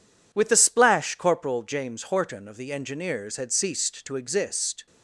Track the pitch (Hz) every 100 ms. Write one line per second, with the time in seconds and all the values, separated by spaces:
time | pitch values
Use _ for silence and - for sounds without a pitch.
0 | _ _ _ 202 220 208 - - 240 185
1 | - - 175 160 143 120 107 143 131 113
2 | - 190 165 107 101 107 131 143 123 139
3 | 180 123 104 120 127 - 196 131 - -
4 | - 135 123 185 143 - - - - _